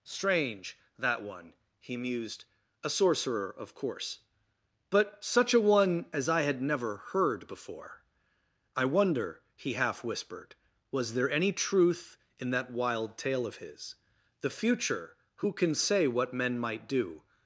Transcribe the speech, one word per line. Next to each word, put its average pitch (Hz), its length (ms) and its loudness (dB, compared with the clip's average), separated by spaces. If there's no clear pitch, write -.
"Strange, 143 720 -2
that 117 240 0
one," 90 320 -12
he - 160 -8
mused. 120 500 -6
"A 151 60 -2
sorcerer, 131 680 2
of - 180 -12
course, - 440 -6
but 208 340 2
such 247 300 2
a 240 80 8
one 196 500 4
as 139 160 -2
I 160 140 2
had 139 200 0
never 123 360 -2
heard 139 500 -2
before. - 560 -14
I 131 100 2
wonder," 139 560 2
he - 180 -4
half 117 300 0
whispered, 90 520 -8
"was 120 220 -2
there 127 160 2
any 160 220 2
truth 175 680 2
in 127 120 -4
that 127 200 -2
wild 117 460 0
tale 131 280 -2
of 101 120 -6
his? - 380 -14
The 139 80 -2
future 190 680 -2
who 202 180 -2
can 165 220 2
say 190 320 2
what 123 260 0
men 123 240 0
might 113 300 -4
do 95 360 -2